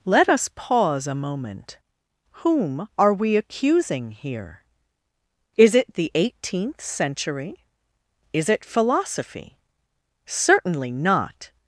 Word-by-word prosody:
Let 320 - +5
us 330 -8 +3
pause 200 - 0
a 140 - -5
moment. 135 -7 -9 0.7
Whom 215 - 0
are 205 +2 +6
we 215 +1 0
accusing 220 - 0
here? 110 -5 -11 0.9
Is 225 +1 +8
it 240 -3 +2
the 170 -5 -2
eighteenth 200 - -3
century? 140 - -5 0.7
Is 160 +5 -1
it 215 - +2
philosophy? 255 - -2 0.7
Certainly 170 - +2
not. 185 +9 -1
195 Hz, 105 wpm, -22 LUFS, -, 0.9 s, Is